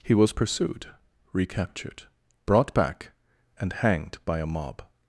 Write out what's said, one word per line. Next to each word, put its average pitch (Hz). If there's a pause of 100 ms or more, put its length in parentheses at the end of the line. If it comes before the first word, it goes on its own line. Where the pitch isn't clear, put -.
He -
was 107
pursued, - (440)
recaptured, - (420)
brought 110
back - (480)
and 92
hanged 87
by 80
a 80
mob. 78 (280)